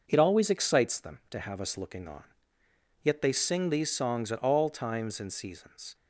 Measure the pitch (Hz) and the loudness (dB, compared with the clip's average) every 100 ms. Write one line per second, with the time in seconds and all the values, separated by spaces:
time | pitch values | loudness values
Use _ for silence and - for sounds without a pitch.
0 | _ 147 165 214 214 185 - 143 120 - | _ 6 6 6 4 0 4 4 4 -2
1 | 85 76 _ 107 101 98 95 - 92 92 | -10 -18 _ -10 -8 -8 -6 -6 -8 -10
2 | 87 71 - _ _ _ _ _ _ _ | -12 -14 -16 _ _ _ _ _ _ _
3 | 147 147 139 131 - 175 180 151 156 - | -2 2 0 0 -2 0 0 0 -2 -2
4 | 127 120 107 113 127 147 156 - 117 113 | -2 -2 -4 -2 2 2 2 -2 -4 -4
5 | 113 107 98 - 98 85 - - - - | -4 -6 -10 -10 -12 -14 -20 -20 -20 -18